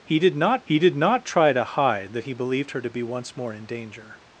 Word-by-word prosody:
He 155 -1 +1
did 185 -1 +4
not 210 - +1
he 155 -2 +1
did 180 -1 +4
not 245 - +2
try 160 -7 +4
to 125 -2 +1
hide 110 -6 -1
that 115 -1 -6
he 135 - -8
believed 130 +3 -4
her 135 - -6
to 120 - -6
be 120 0 -7
once 125 +1 -8
more 120 -3 -8
in 110 +1 -15
danger. 115 -1 -13
130 Hz, 260 wpm, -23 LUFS, 115-155 Hz, -, did